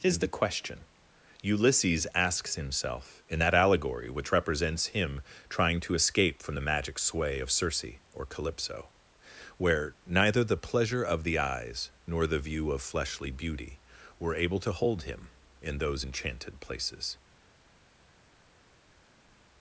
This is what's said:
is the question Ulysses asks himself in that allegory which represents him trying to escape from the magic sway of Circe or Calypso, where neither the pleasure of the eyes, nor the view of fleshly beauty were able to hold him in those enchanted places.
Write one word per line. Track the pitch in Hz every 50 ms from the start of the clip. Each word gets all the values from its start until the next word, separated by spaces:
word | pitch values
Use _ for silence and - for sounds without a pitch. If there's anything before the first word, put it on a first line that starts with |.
| -
is | 92 85 82
the | -
question | 76 - - - 104 - - - - - - - - _ _ _ _ _ - - - - - -
Ulysses | 98 104 104 110 131 135 - - - 127 - - - -
asks | 87 90 90 90 - - - -
himself | 85 71 67 65 - - 65 60 62 - - - - - -
in | 82 80
that | 82 85 87
allegory | 87 92 98 98 82 76 67 62 60 58 60
which | 65 73 71 -
represents | - 87 - - 78 73 82 80 80 82 -
him | - - 104 90 76 69 69 - - - - - -
trying | - - 90 85 82 85
to | - - 90
escape | 82 - - - 107 95 85 73 -
from | - - 73
the | 73
magic | 69 73 76 73 69 - 73 -
sway | - - - 82 78 71 69 67
of | 65 65
Circe | - - 90 82 78 - - 58 58 - _ _ -
or | - 69
Calypso, | - - - 73 76 - - - - - 53 - - _ _ _ _ _ _ - - - - - - -
where | - 90 87 82 76 76 76 - _ _
neither | - 85 95 101 107 104 123 120
the | 104 101
pleasure | - - - - 120 117 110 123 127 113
of | 78 85 82 82
the | 85 80
eyes, | 76 73 67 65 62 58 58 58 - - - - _ _
nor | 85 85 82 82
the | 78 80 73
view | 71 78 78 80 78 73
of | 71 69
fleshly | - - - 80 69 - - - 69 71
beauty | 65 65 82 82 78 69 62 - - - _ - - - - - - -
were | 87 82 80
able | 82 87 85 92 98
to | - 113
hold | 95 - - 120 113 85 67
him | 67 57 50 - - - - - - _ -
in | - 80 71 71
those | 78 73 71 65
enchanted | 67 67 65 - - - 65 - - - - -
places. | - - 64 - - - - - - - - - _ _ - - _ _ _ _ _ _ _ _ _ _ _ _ _ _ _ _ _ _ _ _ _ _ _ _ _ _ _ _ _ _ _ _ _ _ _ _ _ _ - _ _ _ _ _